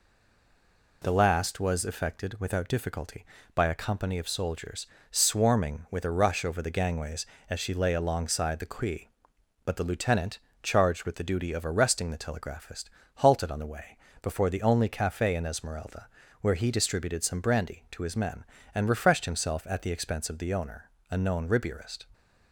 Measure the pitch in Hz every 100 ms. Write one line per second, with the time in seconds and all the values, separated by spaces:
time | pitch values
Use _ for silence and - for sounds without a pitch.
0 | _ _ _ _ _ _ _ _ _ _
1 | 98 92 101 85 90 - 98 90 95 -
2 | 87 - 95 104 95 95 85 127 - -
3 | 73 - - - - - 82 80 - 101
4 | 92 90 - - 87 80 - - - -
5 | _ - - 107 110 120 76 73 82 92
6 | 87 85 101 87 87 82 82 87 90 82
7 | 76 78 - - - 90 - 90 92 85
8 | 85 82 82 - 80 80 - - 107 80
9 | - _ _ _ _ _ - 90 87 87
10 | - 113 92 - _ _ - 104 92 85
11 | - - 90 92 85 82 82 85 123 -
12 | 87 76 - 78 - 71 - - - -
13 | _ - 139 135 90 73 76 73 - -
14 | - - - - 92 92 110 117 110 -
15 | 98 - 107 85 82 80 80 78 82 -
16 | - - - _ 104 87 117 110 - 95
17 | 85 82 - 90 117 120 85 - _ -
18 | 85 110 95 - - - - - 104 117
19 | - - - 80 85 80 - 95 92 85
20 | - 80 - 78 85 98 78 - - _
21 | _ 92 95 87 82 117 82 - - -
22 | - - _ _ _